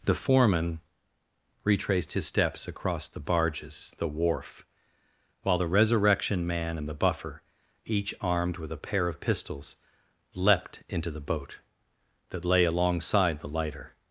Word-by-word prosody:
The - - +3
foreman 85 -11 +3 0.8
retraced 100 -3 +1
his - - 0
steps - - 0
across - - -3
the - - -11
barges 80 0 -2
the - - -1
wharf; 80 +2 -2 0.8
while 90 -2 +2
the 90 -1 0
Resurrection 105 -2 +4
Man 85 -1 -2
and 75 -1 -5
the 75 - -5
Buffer, 75 - -1 0.5
each 100 -2 -1
armed 90 -1 0
with 80 -1 -8
a 80 - -5
pair 90 +3 -1
of 85 - -5
pistols, 70 - -3 0.6
leapt 95 0 +2
into 85 0 -3
the 80 -1 -7
boat, 70 -1 -5 0.7
that 90 -1 -7
lay 90 0 +5
alongside 85 0 +2
the 75 - -9
lighter. 75 -2 -5
85 Hz, 140 wpm, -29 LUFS, 80-95 Hz, 0.8 s, lay